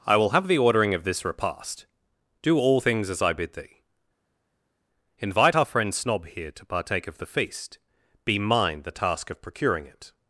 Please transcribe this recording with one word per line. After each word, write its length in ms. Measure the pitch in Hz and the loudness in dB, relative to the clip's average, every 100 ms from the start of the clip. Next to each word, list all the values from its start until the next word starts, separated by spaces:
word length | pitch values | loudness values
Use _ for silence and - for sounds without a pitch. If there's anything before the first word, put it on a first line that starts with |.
| - | 2
'I 100 | 107 | 2
will 120 | 104 | 4
have 160 | 147 190 | 2 2
the 100 | 165 | 2
ordering 360 | 120 110 107 | 4 4 2
of 100 | 90 | 0
this 200 | 90 87 | -2 -4
repast. 640 | 90 - 95 - - - - _ _ _ _ _ | -6 -4 -6 -6 -14 -14 -16 _ _ _ _ _
Do 160 | 156 160 | 0 2
all 240 | 127 135 | 4 4
things 320 | 120 113 95 | 2 0 -2
as 100 | 90 | 0
I 120 | 87 | 0
bid 200 | 85 85 | 0 -6
thee. 300 | - - _ _ _ _ _ _ _ _ _ _ _ _ _ _ _ | -8 -16 _ _ _ _ _ _ _ _ _ _ _ _ _ _ _
Invite 380 | 101 98 151 | -2 4 4
our 100 | 160 | 4
friend 280 | 139 120 104 | 0 0 -2
Snob 340 | - 123 104 85 | -4 -2 -4 -4
here 260 | - 78 | -12 -12
to 120 | - | -14
partake 440 | - 90 - 95 98 | -6 -6 -4 -6 -6
of 100 | - | -12
the 80 | - | -8
feast. 520 | - - - - - _ _ _ _ | -4 -6 -8 -16 -20 _ _ _ _
Be 140 | - 101 | -2 0
mine 440 | 104 117 92 76 | 2 2 2 -2
the 100 | 78 | -10
task 380 | - 92 82 - | -4 -2 -2 -8
of 100 | - | -14
procuring 460 | - - 139 85 71 | -14 -2 -2 -2 -6
it.' 260 | _ - _ | _ -20 _